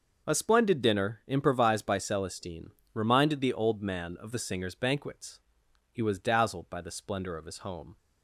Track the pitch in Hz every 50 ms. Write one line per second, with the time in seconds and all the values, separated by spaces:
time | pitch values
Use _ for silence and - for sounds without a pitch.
0 | _ _ _ _ _ - 156 - - - 220 233 233 196 185 135 107 117 104 101
1 | 98 101 113 - _ - 131 139 139 156 127 123 120 110 110 107 - - 101 98
2 | - - 107 101 98 90 - - - 87 82 82 82 82 - _ _ _ _ 113
3 | 107 113 123 131 143 156 151 139 131 127 - - 110 113 110 101 104 98 92 90
4 | 85 85 90 - - 110 120 113 - - 101 92 92 92 - _ 123 127 139 147
5 | - - - _ - - - _ _ _ _ _ _ _ _ _ _ _ _ -
6 | 113 107 98 92 - 120 113 113 117 107 - 87 80 _ - 87 85 87 - -
7 | _ - 101 95 92 92 85 80 78 85 - - - 101 90 82 71 80 - _
8 | _ _ _ _